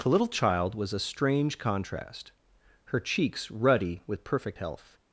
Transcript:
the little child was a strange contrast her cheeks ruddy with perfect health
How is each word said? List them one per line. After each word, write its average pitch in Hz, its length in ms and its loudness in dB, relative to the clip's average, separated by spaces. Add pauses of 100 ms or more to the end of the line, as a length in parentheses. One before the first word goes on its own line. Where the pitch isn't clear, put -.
the - 80 2
little 202 180 4
child 92 460 2
was 104 200 -4
a 101 60 -2
strange 143 600 0
contrast - 720 -4 (540)
her - 140 -2
cheeks - 520 -2
ruddy 107 560 2
with 104 160 -6
perfect - 340 -4
health - 420 -10 (160)